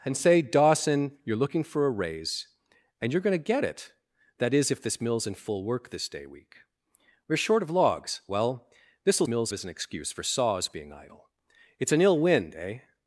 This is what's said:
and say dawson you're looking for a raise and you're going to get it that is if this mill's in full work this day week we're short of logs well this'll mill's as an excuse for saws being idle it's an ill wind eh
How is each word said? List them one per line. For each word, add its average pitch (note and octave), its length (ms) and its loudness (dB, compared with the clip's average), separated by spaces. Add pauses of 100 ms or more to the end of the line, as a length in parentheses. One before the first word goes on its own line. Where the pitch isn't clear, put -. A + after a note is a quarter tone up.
and C3+ 140 -4
say F3 240 6
dawson D3 800 2
you're A2 140 -2
looking C#3+ 260 0
for D3 220 -2
a C#3 60 2
raise E2 560 -6 (520)
and A#2+ 140 -2
you're F#3 80 0
going F#3+ 180 0
to D3+ 40 -8
get A#3 200 0
it - 300 -8 (460)
that A#2+ 140 0
is C#3+ 180 2
if B2+ 100 -2
this - 180 -6
mill's A#2 280 -2
in G2 80 -8
full G2+ 280 -6
work A#2+ 260 -6
this - 200 -10
day D2 160 -12
week C#2+ 320 -20 (680)
we're D#3 100 -2
short A3 260 2
of D3 60 -8
logs C#3+ 580 0
well A#2 400 -2 (360)
this'll F#3+ 240 2
mill's A#2 280 -2
as G2 120 -8
an F#2 60 -10
excuse - 420 -10
for F2+ 100 -12
saws G#2 460 -2
being D2 240 -14
idle D2 380 -20 (500)
it's C3 120 0
an D#3 100 4
ill F#3 180 6
wind B2+ 340 2
eh F#2 280 -10 (240)